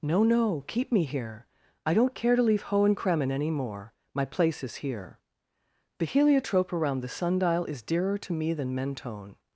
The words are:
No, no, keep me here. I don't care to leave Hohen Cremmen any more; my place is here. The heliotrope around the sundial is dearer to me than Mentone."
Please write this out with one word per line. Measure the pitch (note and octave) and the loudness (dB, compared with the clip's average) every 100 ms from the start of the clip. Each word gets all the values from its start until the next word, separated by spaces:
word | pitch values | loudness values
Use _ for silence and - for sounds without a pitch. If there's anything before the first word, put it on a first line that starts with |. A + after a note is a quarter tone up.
No, | D3 F3 | 0 2
no, | A3+ A#3 A3+ D3+ - | 4 4 2 -2 -4
keep | A#3 B3+ | -6 0
me | A3+ | 0
here. | C#3+ C3+ A#2 G#2+ - _ _ _ | 0 -2 -6 -10 -20 _ _ _
I | D#3 | 0
don't | F3+ B3+ | 2 2
care | - A#3 | 0 2
to | B3 | 4
leave | A#3 G#3+ | 4 2
Hohen | - G3+ G3+ | 2 2 2
Cremmen | G3+ G3 E3 C3+ | 2 0 2 0
any | C3+ D3+ | 0 -2
more; | D3+ B2 G2+ G#2 _ _ | -2 -4 -6 -12 _ _
my | C#3 | -4
place | C#3 - E3 - | -4 2 0 0
is | B2 - | -10 -6
here. | C#3 A2+ F#2 - _ _ _ _ _ _ _ _ | -6 -6 -10 -16 _ _ _ _ _ _ _ _
The | |
heliotrope | D#3+ C#4 D4 C#4 - F#3 F3+ | 0 4 4 4 2 0 0
around | E3+ D3+ C3+ | -2 0 -2
the | B2+ | -4
sundial | - F3 F#3 F3+ E3+ | -4 0 2 2 0
is | F3 C3+ | -2 -8
dearer | - E3+ F#3+ G3+ | -2 -2 0 -4
to | - | -4
me | E3 D#3 | -2 -2
than | D#3 B2+ | -2 -2
Mentone." | C3 C3+ C#3 B2+ G#2 G2 - _ | -2 -4 -4 -8 -8 -12 -16 _